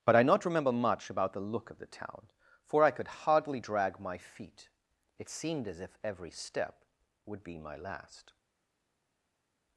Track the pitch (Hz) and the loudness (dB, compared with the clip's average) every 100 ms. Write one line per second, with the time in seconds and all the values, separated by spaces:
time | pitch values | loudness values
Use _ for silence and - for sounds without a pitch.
0 | - 117 127 208 185 165 135 120 120 95 | 8 8 8 4 4 2 2 2 2 0
1 | - 101 95 101 101 110 - 73 - - | -2 -2 -2 -2 -4 -4 -6 -18 -18 -12
2 | - - 107 _ _ _ _ 151 151 - | -12 -12 -20 _ _ _ _ 4 4 4
3 | - - - 156 151 135 110 104 95 90 | -8 -4 4 4 4 -6 -2 0 0 -2
4 | 95 90 - - 92 - - _ _ _ | -8 -10 -12 -16 -18 -18 -20 _ _ _
5 | _ _ 107 - 156 160 107 82 92 _ | _ _ -14 -8 -4 -4 -4 -8 -12 _
6 | 107 92 85 - - 135 95 _ _ _ | -8 -6 -12 -12 -8 -4 -4 _ _ _
7 | _ _ - 104 90 82 76 73 92 76 | _ _ -12 -12 -10 -12 -12 -10 -10 -10
8 | - - - _ _ _ _ _ _ _ | -12 -20 -20 _ _ _ _ _ _ _
9 | _ _ _ _ _ _ _ | _ _ _ _ _ _ _